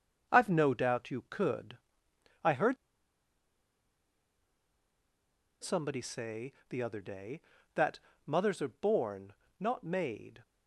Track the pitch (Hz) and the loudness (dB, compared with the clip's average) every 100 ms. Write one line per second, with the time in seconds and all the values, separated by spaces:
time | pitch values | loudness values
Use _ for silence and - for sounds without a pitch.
0 | _ _ _ - 214 160 147 120 127 123 | _ _ _ 4 6 4 4 4 2 0
1 | - 127 - - 175 117 - - _ _ | -2 -8 -8 -2 -2 -2 -8 -20 _ _
2 | _ _ _ _ 165 131 202 151 _ _ | _ _ _ _ 0 2 0 0 _ _
3 | _ _ _ _ _ _ _ _ _ _ | _ _ _ _ _ _ _ _ _ _
4 | _ _ _ _ _ _ _ _ _ _ | _ _ _ _ _ _ _ _ _ _
5 | _ _ _ _ _ _ - 185 147 131 | _ _ _ _ _ _ -4 -2 -2 -4
6 | - - 113 110 131 - _ 127 117 107 | -6 -8 -8 -8 -10 -14 _ -4 -4 -6
7 | 98 95 101 156 _ _ _ - 147 - | -8 -10 -10 -14 _ _ _ 0 0 0
8 | _ _ - 156 202 180 139 - 202 214 | _ _ -2 0 2 -2 -6 -2 2 2
9 | 113 98 98 - _ _ 208 247 160 185 | 2 -4 -12 -20 _ _ -4 -4 -4 -2
10 | 156 104 107 113 - _ | -2 -6 -12 -20 -20 _